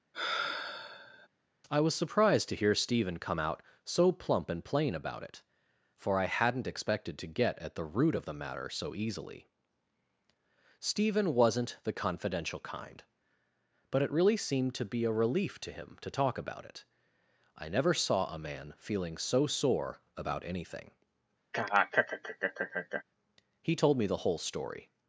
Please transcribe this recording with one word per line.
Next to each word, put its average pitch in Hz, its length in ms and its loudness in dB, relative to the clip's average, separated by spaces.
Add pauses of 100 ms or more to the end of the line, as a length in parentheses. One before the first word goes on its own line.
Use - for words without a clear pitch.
(1700)
I 147 100 2
was 156 160 4
surprised 175 540 4
to 98 60 -2
hear 104 200 6
Stephen 95 420 0
come 82 220 -2
out 78 240 -2 (200)
so 175 280 4
plump 110 380 0
and 85 140 -4
plain 139 300 0
about 67 300 -6
it, - 180 -16 (540)
for 98 240 2
I 92 60 4
hadn't 120 420 0
expected 87 500 -4
to - 100 -10
get 95 300 0
at 80 160 -8
the 82 120 -4
root 117 280 2
of 87 120 -4
the 78 80 -6
matter 67 360 -6
so 76 240 -6
easily. 101 540 -8 (1300)
Stephen 208 540 2
wasn't 120 500 4
the 107 100 -2
confidential 87 680 -2
kind. - 440 -12 (880)
But 135 100 2
it - 100 0
really 185 240 4
seemed 131 400 0
to 117 100 -2
be 113 200 -2
a 113 60 2
relief 120 480 2
to - 120 -10
him - 300 -12
to - 100 -6
talk 135 260 0
about - 300 -8
it; - 180 -18 (720)
I 78 140 -10
never 139 240 2
saw 98 320 2
a 82 120 -8
man 73 380 -8
feeling 90 400 -2
so 131 300 2
sore 82 560 0 (160)
about 73 260 -4
anything. 85 460 -8 (2750)
He 165 160 0
told 143 200 4
me 110 80 4
the 95 220 0
whole 85 100 2
story. 57 540 -8 (160)